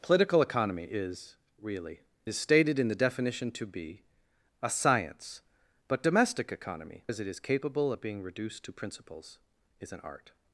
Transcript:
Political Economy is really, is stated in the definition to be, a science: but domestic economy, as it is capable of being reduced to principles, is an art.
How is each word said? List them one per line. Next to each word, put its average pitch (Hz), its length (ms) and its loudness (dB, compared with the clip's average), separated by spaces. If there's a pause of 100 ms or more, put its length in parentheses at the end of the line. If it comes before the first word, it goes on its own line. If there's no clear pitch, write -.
Political 180 400 6
Economy 101 460 2
is 95 480 -4 (260)
really, 92 380 -6 (280)
is 110 100 -4
stated 151 440 6
in 120 80 4
the 104 80 0
definition 123 560 0
to - 120 -8
be, 90 380 -10 (580)
a 120 80 -2
science: - 720 0 (460)
but 131 160 -2
domestic 175 480 2
economy, 82 560 -10
as 110 140 -4
it 101 80 -4
is 92 100 -8
capable 139 540 0
of 110 100 -4
being 101 220 -6
reduced 107 420 -8
to 98 80 -12
principles, - 680 -12 (400)
is - 140 -12
an 87 80 -12
art. - 320 -14 (220)